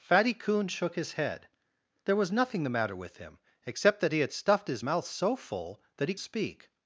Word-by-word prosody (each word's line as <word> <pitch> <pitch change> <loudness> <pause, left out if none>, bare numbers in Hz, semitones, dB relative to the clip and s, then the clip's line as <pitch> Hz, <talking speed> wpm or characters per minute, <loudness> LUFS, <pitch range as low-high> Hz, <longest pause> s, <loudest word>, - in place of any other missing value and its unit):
Fatty 205 +8 +6
Coon 210 -2 0
shook 175 -1 -3
his 170 -4 -4
head. - - -3 0.6
There 195 - +4
was 200 -3 +2
nothing 235 -6 +1
the 135 - -2
matter 110 -4 0
with 90 -1 -12
him, - - -16 0.3
except 205 0 +4
that 170 -3 +3
he 155 - +2
had 145 - +1
stuffed 205 0 +3
his 130 -7 -4
mouth 160 +8 0
so 195 +7 0
full - - -9
that - - -1
he 190 - -1
speak. 225 - -6
190 Hz, 210 wpm, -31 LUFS, 155-210 Hz, 0.6 s, Fatty